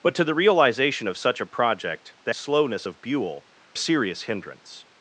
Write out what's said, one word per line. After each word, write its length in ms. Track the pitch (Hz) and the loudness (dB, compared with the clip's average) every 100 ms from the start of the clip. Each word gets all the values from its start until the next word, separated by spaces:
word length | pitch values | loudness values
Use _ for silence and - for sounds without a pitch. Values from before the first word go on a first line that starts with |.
But 120 | 254 | 0
to 80 | - | 2
the 120 | 156 | 0
realization 720 | 156 202 180 135 117 143 131 107 | 4 4 6 4 4 0 0 -6
of 100 | 90 | -2
such 220 | 127 120 | -2 -2
a 60 | |
project, 680 | 104 - 120 104 87 80 - - | -6 0 0 0 -4 -8 -12 -10
the 100 | - | -6
slowness 520 | 113 - 147 143 101 | -6 0 0 0 -2
of 160 | 95 87 | -8 -10
Buell 460 | 117 139 92 71 _ _ _ | -6 -4 -4 -6 _ _ _
a 40 | - | -8
serious 460 | - 156 101 85 | 0 0 0 -4
hindrance. 640 | - 104 76 65 - - - _ | -6 -6 -8 -18 -20 -20 -20 _